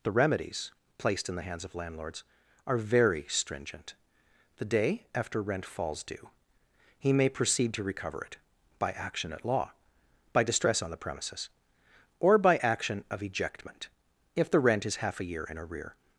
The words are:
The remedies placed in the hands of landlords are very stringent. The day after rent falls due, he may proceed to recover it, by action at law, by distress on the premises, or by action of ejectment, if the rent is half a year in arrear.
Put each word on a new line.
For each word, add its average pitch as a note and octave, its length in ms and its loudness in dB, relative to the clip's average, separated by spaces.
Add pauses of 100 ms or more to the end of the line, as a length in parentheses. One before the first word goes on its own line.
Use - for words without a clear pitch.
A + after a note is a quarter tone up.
The G#2+ 80 -2
remedies A#2+ 600 2 (260)
placed - 320 -2
in F2+ 60 -6
the E2+ 80 -6
hands F2 200 -8
of - 120 -12
landlords E2 480 -10 (420)
are C3 120 0
very G#2+ 500 4
stringent. - 680 -6 (640)
The A#2+ 80 -6
day A2+ 480 0
after A#2 280 -4
rent G2 240 -6
falls D#2 380 -6
due, - 260 -14 (680)
he C#3 160 2
may C3+ 160 4
proceed A#2+ 460 0
to G#2+ 80 -4
recover F#2+ 380 -6
it, - 160 -14 (400)
by F#2 140 0
action F2 420 -8
at D2+ 100 -12
law, B2 300 -2 (580)
by A#2+ 120 6
distress A2+ 380 2
on E2 80 -8
the E2+ 80 -8
premises, - 520 -10 (680)
or G3+ 200 6
by F#3 200 6
action A2+ 520 0
of G#2 120 -4
ejectment, - 680 -6 (480)
if E3 140 2
the D#3+ 100 6
rent A2 260 6
is G#2 120 -2
half G2+ 220 -4
a F#2+ 60 -4
year E2 240 -6
in D#2+ 80 -10
arrear. D#2+ 380 -10 (240)